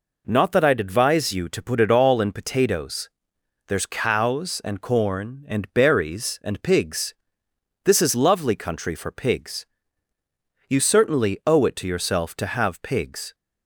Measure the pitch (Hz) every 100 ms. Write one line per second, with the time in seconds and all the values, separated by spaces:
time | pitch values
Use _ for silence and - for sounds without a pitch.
0 | _ _ - 117 185 190 156 123 98 104
1 | 131 160 127 95 85 - - 120 104 117
2 | 131 123 104 - - 131 127 87 67 -
3 | - _ _ _ _ _ _ 98 - -
4 | 113 107 117 139 180 - 104 101 - 120
5 | 104 95 107 139 147 107 95 120 139 127
6 | 78 92 - - 104 98 - 180 82 -
7 | - _ _ _ _ _ _ _ - 202
8 | 151 120 147 196 139 98 - 80 - 80
9 | 80 - 127 78 71 - - _ _ _
10 | _ _ _ _ _ _ _ 135 - 208
11 | 226 147 107 98 - 160 104 - 92 87
12 | - 92 85 - 98 123 104 85 - 123
13 | 67 - - _ _ _